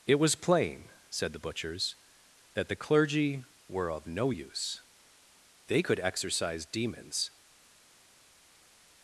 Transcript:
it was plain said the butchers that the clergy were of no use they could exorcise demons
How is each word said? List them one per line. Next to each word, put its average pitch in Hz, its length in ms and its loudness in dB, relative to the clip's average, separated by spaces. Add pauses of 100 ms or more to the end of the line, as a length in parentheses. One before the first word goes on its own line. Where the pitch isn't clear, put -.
it 135 100 6
was 147 200 4
plain 101 540 2 (200)
said 82 240 -4
the 78 60 -10
butchers 80 560 -6 (600)
that 95 140 0
the 101 60 -2
clergy 147 680 2 (240)
were 92 240 -2
of 78 160 -6
no 101 240 0
use - 520 -6 (880)
they 104 140 4
could 110 200 0
exorcise 87 680 -2
demons - 640 -4 (1700)